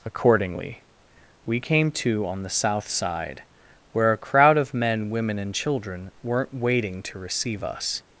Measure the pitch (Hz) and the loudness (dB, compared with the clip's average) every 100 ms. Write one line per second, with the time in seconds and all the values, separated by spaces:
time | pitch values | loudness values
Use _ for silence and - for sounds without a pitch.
0 | 110 - 123 110 95 82 90 - _ _ | -10 2 4 6 2 -6 -10 -14 _ _
1 | _ - - _ - 117 - 156 156 - | _ -20 -20 _ -4 -4 0 2 2 0
2 | 127 107 95 98 95 - 110 104 - - | -2 0 -2 -4 -4 -2 0 -2 -4 -4
3 | 90 85 82 69 - _ - - _ 117 | -4 -4 -6 -10 -18 _ -20 -20 _ 2
4 | 113 110 - 139 147 151 135 123 117 110 | 2 2 2 8 8 8 2 0 0 0
5 | 104 113 110 104 101 98 151 135 98 90 | -2 -2 -2 -2 -4 -4 -2 -4 -4 -10
6 | 95 - 117 120 135 131 120 123 104 92 | -12 -10 -4 -2 -2 -2 0 0 0 -8
7 | - 95 90 - 127 104 82 - - - | -10 -10 -6 -4 -4 -4 -6 -6 -6 -8
8 | _ _ | _ _